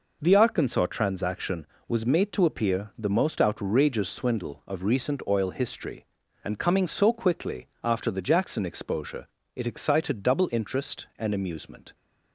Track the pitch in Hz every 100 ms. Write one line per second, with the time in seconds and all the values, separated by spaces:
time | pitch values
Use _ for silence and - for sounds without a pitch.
0 | _ _ 156 196 226 - 139 117 90 -
1 | 101 95 90 92 - 85 76 _ - 117
2 | 110 160 202 - 170 - 104 92 104 -
3 | 107 104 151 - 120 104 98 113 147 117
4 | 95 - 123 113 82 71 - 95 95 127
5 | - 143 - 101 95 - 123 - 73 58
6 | _ _ _ _ 101 107 175 190 180 -
7 | 208 233 180 - 92 65 - _ 117 117
8 | - 95 95 165 190 - 92 - - 80
9 | 73 64 62 _ _ - 117 - - 151
10 | - 113 98 147 185 117 107 131 - -
11 | - - 110 101 95 80 - 64 - _
12 | _ _ _